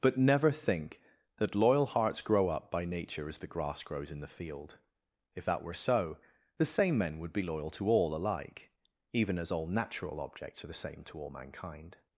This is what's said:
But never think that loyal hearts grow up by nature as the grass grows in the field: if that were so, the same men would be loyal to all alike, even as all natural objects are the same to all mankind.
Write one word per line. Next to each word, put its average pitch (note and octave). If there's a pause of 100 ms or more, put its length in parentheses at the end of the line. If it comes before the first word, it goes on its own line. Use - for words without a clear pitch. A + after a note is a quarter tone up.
But C3
never C#3
think E2+ (380)
that G#2
loyal B2
hearts A2+
grow G2
up D#2
by F2
nature F2
as D2+
the -
grass D2
grows D2
in D2
the D2
field: D2+ (560)
if F2+
that F2
were E2+
so, F#2+ (380)
the D#3+
same F3+
men D#2+
would E2
be G2+
loyal D#2+
to G2
all F2+
alike, F2 (420)
even G2+
as E2+
all D#2+
natural E2
objects -
are D2+
the -
same D#2
to -
all C#2+
mankind. D2+ (220)